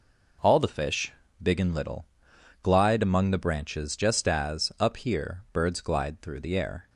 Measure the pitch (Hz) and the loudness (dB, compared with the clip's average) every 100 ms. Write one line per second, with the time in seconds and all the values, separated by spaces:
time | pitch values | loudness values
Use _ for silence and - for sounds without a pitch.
0 | _ _ _ - 98 147 139 - 73 - | _ _ _ 0 4 4 2 -2 -4 -2
1 | - - _ _ 90 90 92 80 69 - | -6 -10 _ _ 0 2 2 0 -4 -8
2 | - _ _ - - _ - 92 104 113 | -14 _ _ -20 -20 _ 2 4 4 2
3 | 98 92 95 92 87 76 73 78 76 - | 2 2 2 0 0 -4 -4 -8 -8 -2
4 | 104 - - 78 71 80 - - 113 - | 0 0 0 0 -2 -4 -6 -2 -2 -2
5 | 127 87 69 92 - 82 85 87 - 76 | -4 -2 -4 -10 -4 0 0 -2 -2 -2
6 | 71 78 - 73 76 92 60 85 - | -2 -8 -10 -8 -4 -2 -4 -8 -14